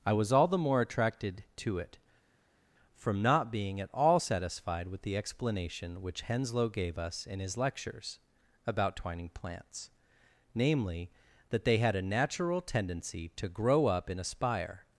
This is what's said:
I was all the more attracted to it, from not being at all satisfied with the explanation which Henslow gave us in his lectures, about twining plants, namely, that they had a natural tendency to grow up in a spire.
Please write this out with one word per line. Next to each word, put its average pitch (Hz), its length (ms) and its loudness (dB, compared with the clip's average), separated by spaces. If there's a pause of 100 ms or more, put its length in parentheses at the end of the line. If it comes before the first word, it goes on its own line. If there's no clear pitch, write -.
I 104 80 4
was 107 180 4
all 139 160 8
the 185 100 2
more 135 240 4
attracted 110 600 -2 (140)
to 101 200 -2
it, - 220 -8 (960)
from 101 240 -2
not 120 320 4
being 98 280 -2
at 95 120 -6
all 165 260 6
satisfied 87 720 -2
with 92 160 -8
the 98 140 -2
explanation 92 840 -4
which 92 220 -6
Henslow 120 460 0
gave 90 280 -2
us 82 300 -6
in 95 140 -6
his 95 160 -4
lectures, - 600 -6 (460)
about 101 320 0
twining 85 340 -6
plants, - 600 -12 (640)
namely, 113 560 0 (380)
that 113 160 -2
they 113 140 6
had 113 160 4
a 95 60 2
natural 147 600 0
tendency 85 760 -4
to 101 120 -4
grow 123 380 4
up 90 220 2
in 92 100 -4
a 90 60 -6
spire. 92 600 -4 (140)